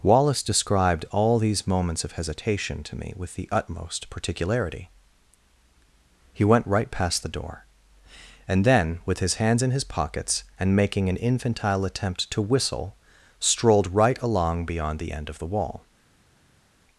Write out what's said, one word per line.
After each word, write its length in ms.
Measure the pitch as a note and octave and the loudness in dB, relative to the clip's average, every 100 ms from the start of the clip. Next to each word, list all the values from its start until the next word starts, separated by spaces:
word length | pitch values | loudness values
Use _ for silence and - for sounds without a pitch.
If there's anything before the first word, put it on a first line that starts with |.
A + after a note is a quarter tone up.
Wallace 380 | F#2 A#2+ D3 C3 | 6 6 4 0
described 640 | - G#2 - G2 F#2 E2+ - | 0 -2 2 2 4 2 -2
all 260 | G2 A2 A#2 | 0 2 4
these 300 | A2 G2+ - | 2 0 0
moments 360 | F#2 F2 E2 | 0 0 -2
of 100 | E2 | -6
hesitation 680 | - D#2+ D2+ - G#2 - D2+ | -6 -8 -4 -2 -2 -4 -8
to 120 | D#2 | -8
me 180 | - - | -10 -10
with 200 | - F2+ | -10 -10
the 120 | - F#2 | -10 -4
utmost 580 | G#2+ - E2+ E2+ - - | -4 -4 -12 -10 -10 -10
particularity. 800 | - - F2 E2+ B2 F2+ - E2+ _ _ _ _ _ _ _ _ _ _ _ _ _ _ | -10 -8 -4 -2 -2 -2 -8 -16 _ _ _ _ _ _ _ _ _ _ _ _ _ _
He 100 | - | 0
went 220 | G#2 A#2 | 4 4
right 240 | G2 G2+ A#2+ | 4 -2 -2
past 320 | - F2+ - | -2 -2 -2
the 80 | - | -6
door, 380 | D#2+ D#2+ E2 - _ _ _ - - - - - | -8 -10 -14 -20 _ _ _ -20 -20 -20 -18 0
and 180 | F#2+ | 4
then, 340 | G2+ B2 E2 E2+ | 6 4 2 -4
with 140 | - F#2 | -4 -2
his 160 | F2+ | 0
hands 260 | - A2+ A#2+ | 2 2 2
in 80 | B2+ | 2
his 140 | C3+ | -2
pockets, 600 | - - D2+ - - - - - | -4 -4 -4 -4 -4 -6 -6 -2
and 160 | F#2 | 2
making 320 | G2 G2+ G2+ F#2+ | 4 4 2 0
an 100 | F#2 | 0
infantile 680 | A#2+ B2 B2 A2+ G#2 G2 | 0 0 -2 -2 -2 0
attempt 460 | F#2+ - G2 F2+ - | -2 -4 -6 -4 -4
to 100 | - | -2
whistle, 540 | G#2 C3 - B1 F#2+ - _ - _ _ | 0 0 0 -6 -10 -14 _ -20 _ _
strolled 540 | - - A#2 G#2 F2+ | -2 4 6 6 4
right 260 | G2 A2+ C3 | 4 2 2
along 440 | A#2+ G#2 E2 E2+ | 0 2 2 0
beyond 320 | E2 E2 D2+ D2+ | -2 -4 -4 -4
the 140 | D#2+ | -6
end 180 | D#2 D2 | -8 -10
of 80 | D#2 | -8
the 100 | E2 | -4
wall. 380 | G2+ D#2 - _ _ _ _ _ _ _ _ _ _ _ | -4 -4 -8 _ _ _ _ _ _ _ _ _ _ _